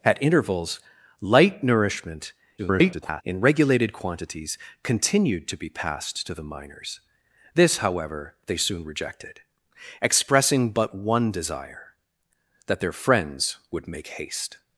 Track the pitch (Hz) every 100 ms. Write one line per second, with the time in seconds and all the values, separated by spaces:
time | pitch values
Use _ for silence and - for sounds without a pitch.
0 | - 101 143 165 104 90 85 - _ _
1 | _ _ 95 123 190 190 127 113 101 -
2 | 87 78 - _ _ - 95 95 87 82
3 | - 76 - 92 123 151 143 123 110 -
4 | 92 85 82 80 78 - - - - 113
5 | - 202 180 87 - - 80 - 85 73
6 | - - - 80 76 73 71 73 - -
7 | _ _ _ _ _ - 175 - 104 90
8 | 78 76 73 _ - 87 - 85 76 76
9 | 71 - - - _ _ _ _ - -
10 | 123 - - 139 - 139 117 107 110 98
11 | 104 117 113 95 80 71 67 - - _
12 | _ _ _ _ _ _ - 95 90 -
13 | - 123 76 69 - - _ 85 - 82
14 | - - 73 - - - _